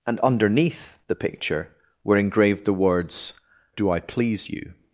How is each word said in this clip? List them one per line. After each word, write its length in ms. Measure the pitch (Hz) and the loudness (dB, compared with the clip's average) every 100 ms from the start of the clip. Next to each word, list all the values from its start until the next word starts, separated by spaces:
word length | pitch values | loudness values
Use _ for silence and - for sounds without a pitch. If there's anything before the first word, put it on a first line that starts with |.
And 140 | - 113 | -6 0
underneath 800 | 127 120 104 117 170 - - - _ | 0 2 2 2 0 -2 -18 -20 _
the 80 | |
picture 600 | - - - - 78 80 _ _ _ | -4 -4 -6 -4 -4 -6 _ _ _
were 120 | 101 101 | 2 2
engraved 480 | 101 110 101 101 | 2 2 2 2
the 80 | - | 0
words, 600 | 95 95 87 85 - - - _ _ _ | 2 2 2 0 -4 -4 -8 _ _ _
"Do 160 | - 101 | -4 -2
I 80 | 85 | -2
please 500 | - - 117 104 - | -4 -4 -2 -2 -4
you?" 260 | - - - _ | -8 -12 -18 _